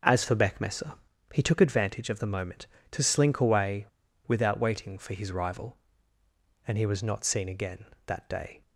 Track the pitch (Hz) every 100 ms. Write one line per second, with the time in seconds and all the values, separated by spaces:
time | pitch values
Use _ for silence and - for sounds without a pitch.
0 | 135 123 - 110 98 - 101 - - -
1 | _ _ _ - - 160 165 120 98 -
2 | 113 104 107 98 90 - - - _ -
3 | 135 - 147 131 120 107 98 101 101 _
4 | _ _ - 117 107 107 113 107 - 95
5 | - 95 98 92 87 90 120 - _ _
6 | _ _ _ _ _ _ - 107 107 98
7 | 110 101 - 110 95 95 95 90 - -
8 | - - _ 87 - - _